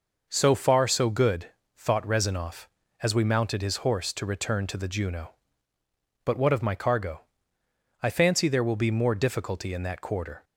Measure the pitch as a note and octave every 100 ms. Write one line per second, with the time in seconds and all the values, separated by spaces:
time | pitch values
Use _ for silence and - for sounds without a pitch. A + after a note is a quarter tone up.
0 | _ _ _ - C#3+ C3 - C3 C3 -
1 | A#2+ G#2+ B2 F2 - _ _ _ - G#2+
2 | G2+ A2 G2 F#2 E2 - - _ _ _
3 | A#2 A2+ A2 A2 A2+ G#2+ G2+ - C3 G#2
4 | - - G2+ G2 - G#2+ G2 G2 F#2+ G2
5 | G2 E2+ E2 _ _ _ _ _ _ _
6 | _ _ - B2 C#3 C3+ A2+ F#2+ - A#2+
7 | F#2 D#2 _ _ _ _ _ _ _ _
8 | B2 - F3 F3+ D#3+ C3 A#2 A2 A#2 A2
9 | A#2+ G#2 C3 - - F#2+ F#2+ F2+ F2+ F2+
10 | - G2 E2 D2 _